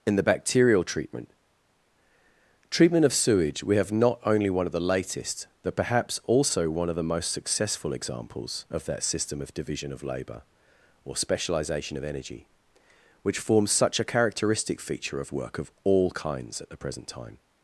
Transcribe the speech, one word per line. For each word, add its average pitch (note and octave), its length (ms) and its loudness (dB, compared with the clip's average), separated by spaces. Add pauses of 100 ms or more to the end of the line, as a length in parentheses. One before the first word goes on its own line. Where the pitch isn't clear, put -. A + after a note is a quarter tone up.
In G#2 80 4
the G2 80 4
bacterial G#2+ 600 4
treatment - 460 -6 (1400)
treatment E3+ 340 6
of B2+ 80 4
sewage F2 500 2
we G2+ 120 2
have G2+ 160 2
not A2+ 340 2
only G#2+ 240 2
one F#2 160 0
of F2 60 -4
the F2 180 -2
latest, - 560 -4 (160)
but F2 140 -4
perhaps A2+ 500 -2
also A2 460 2
one E2+ 180 -2
of E2+ 60 -4
the E2 80 -2
most E2 280 -2
successful - 640 -4
examples - 800 -8
of E2 140 -6
that - 180 -4
system D2 400 -4
of C#2 100 -12
division D2 400 -6
of C2 80 -12
labour, C2 400 -8 (640)
or C2+ 100 -10
specialisation D#2 840 -2
of C2 60 -6
energy, C2+ 440 -8 (760)
which G2+ 160 0
forms G#2+ 340 4
such - 280 2
a A2+ 60 0
characteristic G#2+ 760 0
feature - 380 -6
of C#2 120 -8
work C2 280 -6
of D2 120 -8 (120)
all F#2+ 260 6
kinds C2 520 -6
at - 100 -16
the E2 80 -16
present B1+ 280 -8
time. A1+ 300 -14 (280)